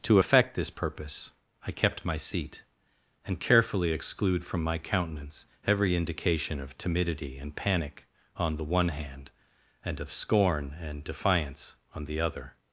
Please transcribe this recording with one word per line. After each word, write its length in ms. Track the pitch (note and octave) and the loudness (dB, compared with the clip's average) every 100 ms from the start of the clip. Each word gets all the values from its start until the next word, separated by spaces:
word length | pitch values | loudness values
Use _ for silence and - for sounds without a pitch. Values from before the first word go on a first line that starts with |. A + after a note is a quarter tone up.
To 160 | - G#2 | 6 6
effect 380 | - C3+ - | 8 6 6
this 160 | - E2 | -4 -6
purpose, 600 | - D#2+ - D2 - - _ _ _ - | -4 -6 -4 -8 -8 -12 _ _ _ -10
I 40 | |
kept 340 | - G#2 - | 0 0 0
my 120 | F2+ D#2+ | -4 -4
seat, 460 | - F2+ C#2+ - _ _ _ _ _ _ | -2 -4 -4 -12 _ _ _ _ _ _
and 140 | - F#2+ | -8 -6
carefully 520 | - A#2+ A2 G2 F2 | 6 6 6 0 0
exclude 540 | D#2 - - G2 F2+ | 0 -4 0 2 2
from 180 | - F2 | 0 -2
my 160 | D#2+ E2 | -2 -2
countenance 680 | - F#2+ E2+ D#2 C#2+ - - _ - | 0 0 0 -6 -8 -12 -18 _ 0
every 280 | G2+ G2+ | 2 4
indication 640 | F2 E2+ D#2+ - E2 - D2 | 2 0 0 0 0 -2 -6
of 160 | C#2 - | -6 -6
timidity 600 | F2+ E2+ E2+ D#2 C#2+ C2+ | -2 0 0 -2 -6 -8
and 180 | C#2+ | -8
panic 520 | - G2+ F#2 D2+ - _ _ _ - | -4 -2 0 -2 -10 _ _ _ -4
on 200 | E2+ D#2 | -2 -2
the 60 | |
one 260 | D#2 F2+ F2 | 0 2 2
hand, 420 | D2 C#2+ C2+ C2+ _ _ _ _ _ | 0 -8 -10 -16 _ _ _ _ _
and 160 | F2 D#2 | -8 -6
of 120 | D2+ | -6
scorn 640 | - - A2 G2 D2+ C#2+ D#2 | -6 2 4 4 2 -4 -8
and 240 | D#2+ D2 | -8 -6
defiance 720 | - D2+ G2+ F2+ D2 C#2 - - _ | -8 0 2 2 0 -8 -14 -16 _
on 120 | D#2 | -10
the 160 | D2 D#2 | -4 -2
other. 340 | E2 C#2 C#2+ _ _ | -2 -2 -12 _ _